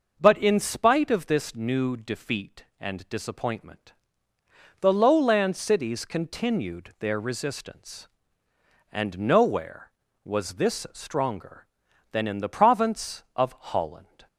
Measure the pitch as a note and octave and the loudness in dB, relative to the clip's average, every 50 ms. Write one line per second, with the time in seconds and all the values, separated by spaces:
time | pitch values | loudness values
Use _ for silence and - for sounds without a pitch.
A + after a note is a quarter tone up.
0 | _ _ _ _ D3+ G#3 G#3 - G3+ G#3 G#3 G3+ - - - - - A3+ C4 D4+ | _ _ _ _ 6 6 6 8 2 2 2 2 0 -4 -6 2 4 4 4 4
1 | D4+ - A#3+ F#3 D3+ - D#3 D3 - - - A2+ A2+ A#2+ C3 C3 C3 B2+ B2+ A#2 | 2 0 -2 -4 0 -2 -2 -2 -2 -6 -8 -6 -4 -2 0 0 0 -2 -4 -6
2 | G#2+ - G#2+ - - - A#2+ G2+ G2 - _ - - _ _ _ G#2 G2+ F#2+ F#2 | -6 -8 -8 -8 -4 -4 -4 -4 -4 -8 _ -20 -20 _ _ _ -8 -8 -8 -8
3 | - _ - G#2+ - - A2 - - B2 A2+ G2 - F2 E2 _ _ - _ _ | -10 _ -8 -8 -8 -8 -10 -6 -6 -6 -6 -6 -10 -20 -20 _ _ -20 _ _
4 | _ _ _ _ _ _ _ _ _ _ _ _ - - _ _ - F#3+ F#3+ G3+ | _ _ _ _ _ _ _ _ _ _ _ _ -20 -20 _ _ 2 4 4 6
5 | A3 B3+ D#4 D#4+ C#4 A#3+ G#3+ G#3 G3 F#3+ F#3 - - - G#3+ F#3 C#3 A2+ A#2 A2+ | 6 6 6 6 4 4 4 4 2 0 -2 -4 0 0 0 0 0 -4 -6 -6
6 | - _ - E3 E3 D#3 - - A3+ A#3+ A#3 F#3 A2 F2+ E2+ F2 F2 - _ _ | -8 _ -6 -6 -6 -6 -6 -4 -2 -2 0 -2 -2 -4 -8 -10 -14 -18 _ _
7 | - G#2 G#2+ G#2+ G#2 B2 B2 - - C#3+ C#3 - - - - - _ - - - | -2 -2 -2 -2 -2 -4 -6 -4 -6 -6 -6 -8 -14 -16 -18 -18 _ -20 -20 -20
8 | - _ _ _ _ _ _ _ _ _ _ _ _ _ _ _ _ _ - G#2 | -20 _ _ _ _ _ _ _ _ _ _ _ _ _ _ _ _ _ -4 -4
9 | G#2+ G2+ F2 F2+ G#2 A#2 D#3+ G#3+ A#3+ F#3+ A2 F2 D#2+ E2+ - - - _ _ _ | -4 -4 -4 -4 0 4 4 4 4 4 0 -4 -4 -6 -16 -18 -20 _ _ _
10 | _ _ _ _ _ G2 G2+ G#2 G2+ - F2+ G2 F3 A#3 - - - - _ - | _ _ _ _ _ -4 -4 -2 -2 -4 -4 -2 -2 -2 -2 -4 -12 -14 _ -18
11 | - - - D3+ C3+ C3 G#2+ F2 - - - - _ _ _ _ _ _ _ _ | -14 -6 -4 -2 -2 -2 -4 -8 -12 -18 -20 -20 _ _ _ _ _ _ _ _
12 | _ _ - A2 A2 G#2+ G2+ G2+ G2+ G2+ - - G3+ A#3 B3 F#3+ A3+ A2+ - - | _ _ -4 -2 -2 -2 -4 -4 -6 -6 2 4 6 6 6 4 0 -2 -2 -6
13 | - - - - _ _ _ - C3 B2+ - _ - - - G2 E2+ D2+ D#2 - | -10 -12 -12 -16 _ _ _ -2 -2 -2 -2 _ -14 -4 -4 -4 -4 -4 -10 -18
14 | F2+ _ _ _ - _ _ | -20 _ _ _ -20 _ _